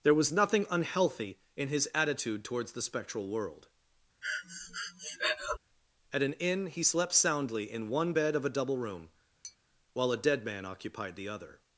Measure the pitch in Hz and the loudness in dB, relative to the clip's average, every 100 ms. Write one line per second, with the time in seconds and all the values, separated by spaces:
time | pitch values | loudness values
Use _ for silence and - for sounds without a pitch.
0 | 151 151 143 175 202 214 196 175 156 185 | 8 6 6 4 4 4 2 0 0 2
1 | 180 - 101 - _ - 139 147 - 156 | 2 2 -8 -8 _ -6 -2 0 0 2
2 | 151 135 117 107 104 123 117 120 - 123 | 0 0 -2 -4 -4 -4 -4 -6 -6 -6
3 | 98 113 98 110 98 73 - _ _ _ | -4 -6 -2 -2 -4 -6 -20 _ _ _
4 | _ _ 1077 1077 1077 1077 1077 1077 - - | _ _ -6 -6 -8 -14 -12 -10 -10 -12
5 | - - - - - - _ _ _ _ | -14 -4 -2 -2 -4 -6 _ _ _ _
6 | _ 143 135 156 175 185 185 170 160 165 | _ 0 0 0 0 0 -2 0 2 2
7 | 175 - 170 147 135 110 104 113 107 139 | 2 4 4 2 0 -2 -4 -6 -2 0
8 | 170 160 151 151 135 135 131 131 113 90 | 2 2 2 0 0 -2 0 -2 -2 -6
9 | 80 _ _ _ - _ _ _ _ 127 | -12 _ _ _ -20 _ _ _ _ 0
10 | 127 117 147 139 110 101 95 95 104 - | 2 4 4 2 -2 -6 -6 -8 -8 -6
11 | 98 85 98 104 82 - _ | -8 -6 -8 -8 -12 -18 _